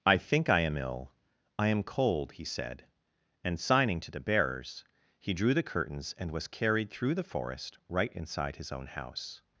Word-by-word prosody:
'I 95 -1 +10
think 150 - +2
I 85 - +8
am 80 -2 +1
ill; 65 0 -5 0.5
I 105 - +4
am 105 -1 +3
cold,' 115 - +1
he - - -12
said, - - -5 0.6
and 85 -2 -1
signing 125 -4 +5
to - - -10
the - - -7
bearers, 65 -1 +1 0.4
he 100 - -2
drew 110 +8 +4
the 170 - +4
curtains, 75 - -4
and 85 -3 -5
was 80 0 -4
carried 110 -2 +1
through 125 +7 0
the 185 +2 -1
forest 65 - -6
right - - +1
inside 70 -1 -4
his - - -10
own 65 0 -7
house. 65 -2 -8
90 Hz, 190 wpm, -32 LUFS, 70-110 Hz, 0.6 s, I